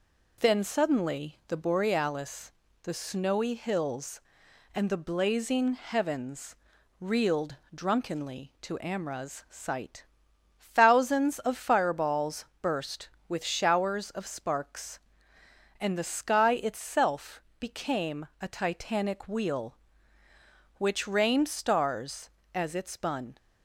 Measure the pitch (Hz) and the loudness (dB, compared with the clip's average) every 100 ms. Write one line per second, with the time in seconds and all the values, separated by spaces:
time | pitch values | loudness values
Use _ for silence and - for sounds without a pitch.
0 | _ _ _ _ 226 208 196 - 311 262 | _ _ _ _ 4 4 0 0 4 4
1 | 165 143 151 - - 160 165 175 214 175 | 2 -4 -8 -14 -6 -4 0 2 2 2
2 | 147 143 139 - - _ _ _ - 160 | 0 -4 -8 -12 -18 _ _ _ -10 -8
3 | - 190 190 202 233 226 233 190 151 127 | -6 -2 0 0 0 -4 -2 0 0 -4
4 | 143 - _ _ _ - _ - 202 185 | -10 -14 _ _ _ -20 _ -2 0 -2
5 | 160 175 196 233 233 254 254 247 - 233 | -2 0 2 0 0 0 2 -2 -2 0
6 | 175 143 127 139 - - _ _ _ _ | 0 -4 -6 -10 -16 -20 _ _ _ _
7 | 185 226 214 156 147 139 _ 160 175 233 | -2 2 2 2 -2 -10 _ -6 0 0
8 | - 156 143 127 139 _ - 170 165 190 | 0 -6 -6 -10 -14 _ -8 -6 -4 -6
9 | 156 131 139 - - - - 131 104 - | -6 -8 -8 -14 -18 -12 -6 -6 -8 -16
10 | - _ _ _ _ _ - - 226 247 | -20 _ _ _ _ _ 0 8 8 8
11 | 254 277 285 - 247 254 - 220 180 165 | 4 2 2 0 -4 -2 2 4 4 2
12 | 151 147 151 - - _ 180 143 - - | 0 0 -2 -6 -16 _ -2 -2 -4 -12
13 | - _ _ 170 - - 180 175 190 202 | -14 _ _ -4 -2 2 4 4 4 -2
14 | 202 196 - - - 143 143 - - - | -6 -10 -10 -8 -2 -2 -4 -14 -14 -16
15 | _ _ _ - - - _ _ 202 175 | _ _ _ -20 -20 -20 _ _ -2 -2
16 | 170 - - 214 226 240 220 - - - | -4 -6 2 4 6 4 -2 -6 -2 4
17 | 226 143 - - _ _ - - - 247 | 4 2 -10 -20 _ _ -12 -8 -2 0
18 | 165 147 156 _ 185 - 185 170 - 220 | 0 -4 -10 _ -12 -4 -4 -4 -4 0
19 | 202 196 - 220 190 139 117 _ _ _ | 0 -4 -6 -2 -2 -2 -6 _ _ _
20 | _ _ _ - - _ _ _ 196 196 | _ _ _ -20 -20 _ _ _ 0 0
21 | - 196 220 262 294 - - 190 139 113 | 0 2 4 4 2 0 2 4 2 -2
22 | 135 - - _ _ 185 165 175 - - | -8 -12 -16 _ _ -4 -2 -4 -8 -6
23 | 175 139 120 139 _ _ | -4 -4 -8 -16 _ _